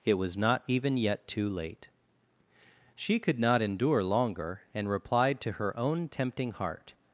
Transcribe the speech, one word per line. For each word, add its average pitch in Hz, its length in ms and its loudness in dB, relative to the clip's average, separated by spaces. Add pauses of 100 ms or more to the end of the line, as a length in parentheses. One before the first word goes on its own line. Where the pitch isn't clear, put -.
It 107 120 4
was 92 200 -2
not 110 320 2
even 131 300 0
yet 104 300 0
too 104 200 -2
late!" 85 400 -6 (1080)
She 226 240 0
could 120 180 0
not 117 240 4
endure 110 400 2
longer; 95 600 0 (120)
and 104 160 -4
replied 123 520 0
to 107 120 -4
her 101 220 -4
own 156 320 -2
tempting 127 440 -4
heart. 87 420 -8 (200)